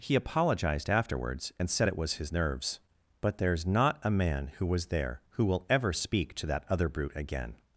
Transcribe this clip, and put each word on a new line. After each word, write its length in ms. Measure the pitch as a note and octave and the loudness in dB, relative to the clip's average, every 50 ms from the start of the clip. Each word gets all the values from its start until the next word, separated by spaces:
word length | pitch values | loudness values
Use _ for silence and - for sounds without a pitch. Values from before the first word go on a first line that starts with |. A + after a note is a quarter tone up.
| - | 2
He 120 | - C#3+ | 4 2
apologized 720 | B2 - - - D#3 E3+ E3+ B2 - - D#2+ D2 C#2+ - - | 2 2 2 0 2 2 2 2 2 2 0 0 0 0 2
afterwards 640 | G2+ A2+ A2+ - - B1+ A#1+ A#1+ C2 C2+ - - - - | 2 2 2 0 -4 -2 -2 -4 -6 -6 -10 -12 -4 -4
and 100 | F2+ F2+ | -4 -2
said 180 | - - A#2 | 0 2 2
it 120 | G2+ - | 0 2
was 160 | - D#2+ D2+ - | -2 -4 -4 -4
his 180 | - E2 D2+ | -6 -6 -4
nerves. 480 | E2 F2 E2 D2+ C2+ C2 - - - - _ _ _ _ _ _ _ _ | 0 0 0 0 -2 -4 -6 -8 -8 -10 _ _ _ _ _ _ _ _
But 180 | - G#2 G2+ - | -2 -2 0 2
there's 280 | F#2+ F2+ F2 E2+ E2 | 2 2 2 2 2
not 320 | F#2 G2 A2+ C3 D3 D#3+ - - | 2 2 4 4 2 0 0 -2
a 80 | G#2+ | 0
man 400 | G#2+ F#2+ F#2 E2+ D2 C#2 C#2 D2+ - - | 2 2 2 2 2 0 -4 -6 -6 -4
who 80 | F#2+ | -2
was 200 | E2+ F2+ F2 D#2+ | 0 0 0 0
there 360 | - F2 D#2+ C#2 B1+ A#1+ - _ _ | -2 -2 -2 -2 -2 -6 -10 _ _
who 140 | _ - A2+ | _ 0 0
will 220 | G2 F#2 F2 - - | 2 0 -2 0 0
ever 240 | B2+ C3+ B2+ G2+ | 0 2 2 -2
speak 420 | E2 - - - - G2+ D2+ - - | -2 -4 -4 -2 0 0 0 -2 -6
to 100 | - - | -8 -4
that 180 | D#2 C#2+ C#2+ - - | -4 -4 -4 -2 -2
other 180 | F#2+ E2+ F2 D#2 | 0 2 2 0
brute 280 | - D#2 C#2+ C#2 - | 0 -2 -4 -4 -4
again." 400 | D2+ D2 C#2 C#2+ C2 A#1+ A#1 A1+ - _ _ _ | -8 -6 -6 -6 -6 -6 -8 -12 -16 _ _ _